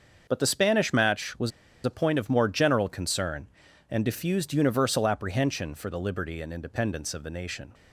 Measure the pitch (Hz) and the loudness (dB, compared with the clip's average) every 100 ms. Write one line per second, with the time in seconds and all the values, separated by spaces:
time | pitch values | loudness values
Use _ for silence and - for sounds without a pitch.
0 | _ - _ 131 131 - 196 220 - 127 | _ -20 _ 0 0 2 2 2 2 4
1 | 110 104 - - 120 - _ _ 127 - | 4 2 -6 -4 -6 -6 _ _ -6 0
2 | 160 151 110 123 113 95 151 120 98 - | 0 2 2 2 4 4 4 4 2 -2
3 | 90 - 90 76 90 _ - - _ 113 | -4 -2 -2 -4 -12 _ -20 -20 _ 0
4 | 110 - 170 190 151 147 139 117 131 123 | 0 -2 -2 0 0 2 2 4 2 2
5 | 110 104 98 107 139 - 85 76 101 87 | 2 0 -2 0 0 -2 -8 -8 -6 -4
6 | 98 92 82 80 80 85 80 - 113 80 | -4 -4 -6 -6 -8 -8 -6 -4 -2 -4
7 | 73 82 78 85 90 - 69 - - | -8 -8 -8 -8 -8 -10 -14 -20 -20